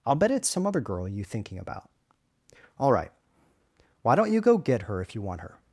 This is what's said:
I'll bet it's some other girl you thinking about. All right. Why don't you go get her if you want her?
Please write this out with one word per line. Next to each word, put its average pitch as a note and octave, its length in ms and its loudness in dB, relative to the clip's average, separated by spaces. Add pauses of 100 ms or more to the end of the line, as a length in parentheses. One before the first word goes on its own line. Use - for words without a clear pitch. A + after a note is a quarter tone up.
I'll C3+ 100 2
bet G3+ 160 2
it's C4+ 180 0
some F#3 160 -2
other G3 160 0
girl F#2 260 -4
you G2+ 160 -6
thinking F#2+ 360 -8
about. - 300 -12 (880)
All C#3 120 4
right. E2 200 2 (920)
Why A#2+ 120 6
don't G#3+ 180 2
you A3 80 2
go A#3 180 6
get B2 240 0
her F#2+ 180 -4
if - 140 -10
you A2 60 -8
want F#2 200 -8
her? - 180 -18 (140)